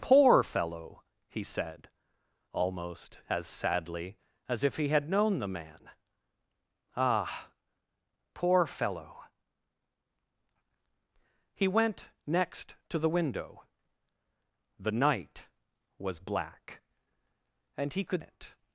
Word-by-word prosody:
"Poor 265 -1 +9
fellow," 85 -1 -4 0.3
he - - -5
said, - - -6 0.6
almost 85 -2 -4
as - - -1
sadly 85 +3 -2 0.3
as 125 +1 -1
if 140 - +2
he 150 -2 +1
had 150 +2 +2
known 205 0 +4
the 100 - -3
man. 80 -4 -9 1.1
"Ah! - - +1 0.8
poor 180 0 +4
fellow!" - - -5 2.3
He 195 - +2
went 225 +2 +2 0.2
next 175 +3 -1
to - - 0
the 160 0 +1
window. 170 -7 -2 1.1
The 110 - -1
night 120 - +1 0.5
was 95 -3 -4
black, 95 - -6 1.0
and 140 0 -2
he 195 - 0
could 180 -2 -3
it. - - -17
145 Hz, 100 wpm, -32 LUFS, -, 2.3 s, Poor